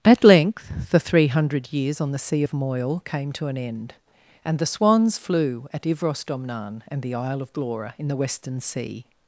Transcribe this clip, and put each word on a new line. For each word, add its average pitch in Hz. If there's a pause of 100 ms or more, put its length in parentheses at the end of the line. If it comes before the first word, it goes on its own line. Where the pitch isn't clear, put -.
At 226
length 190
the 175
three 156
hundred 139
years 147
on 147
the 139
Sea 147
of 143
Moyle 135
came 143
to 147
an 135
end, 117 (500)
and 160
the 165
swans 220
flew 139
at 151
Ivros 160
Domnann 117
and 139
the 123
Isle 135
of 123
Glora 117
in 147
the 143
western 131
sea. 117 (220)